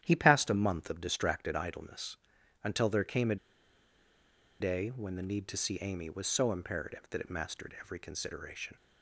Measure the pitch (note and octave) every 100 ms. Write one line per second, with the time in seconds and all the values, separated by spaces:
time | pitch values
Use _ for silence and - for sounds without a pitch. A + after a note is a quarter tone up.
0 | - E3 D#3+ D3 - G2+ G2+ E2 - D#2+
1 | F2 - F2+ E2 - D#2 F2 - - -
2 | - - _ _ _ _ A2 G#2 A2+ G#2+
3 | G2 B2+ A#2 G2+ _ _ _ _ _ _
4 | _ _ _ _ _ _ F#2+ F2+ G#2+ B2+
5 | G2+ F2+ F#2+ G2+ G2 F#2+ - F#2 G2 F2+
6 | E2 F2+ F#2+ - B2 F#2 - F2 - -
7 | - E2+ - F2 D#2+ - - - - F2+
8 | - D#2+ - D2 D2+ - - - _ _